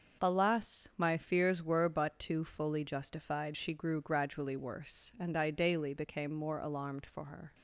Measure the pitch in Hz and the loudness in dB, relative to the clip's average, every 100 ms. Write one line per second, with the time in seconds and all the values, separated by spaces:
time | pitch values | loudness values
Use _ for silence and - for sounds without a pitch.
0 | _ - 185 185 202 226 214 - - - | _ 0 2 6 4 4 0 -10 -10 0
1 | 170 165 - 180 185 180 160 165 170 156 | 2 2 2 4 4 2 2 4 4 4
2 | 151 _ - 160 160 - 151 151 147 139 | 0 _ -2 -2 -2 -2 0 0 0 -4
3 | 139 156 - 147 151 151 - 156 165 156 | -4 -10 -4 -2 -2 -4 -4 -2 0 -2
4 | 143 151 143 - 139 135 131 - 143 - | 2 0 0 -2 -4 -4 -4 -8 -8 -10
5 | - - 175 160 156 151 175 170 147 143 | -10 -6 -2 0 0 2 2 2 0 -4
6 | 151 - 147 156 151 151 151 143 139 139 | -6 -4 -4 -2 -2 -2 -2 -4 -4 -6
7 | - - 143 - 151 - | -10 -12 -10 -12 -16 -18